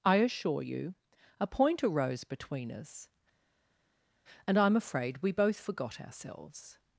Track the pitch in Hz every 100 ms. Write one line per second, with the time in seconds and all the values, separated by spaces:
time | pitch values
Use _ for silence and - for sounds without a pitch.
0 | 190 196 240 - 180 139 127 127 147 -
1 | _ _ _ _ 196 - 277 339 233 151
2 | 131 127 - 135 - 139 120 113 147 -
3 | - _ _ _ _ _ _ _ _ _
4 | _ _ - - - 196 202 220 - 139
5 | 123 131 196 190 208 208 - - 123 -
6 | - - - - 76 - - - _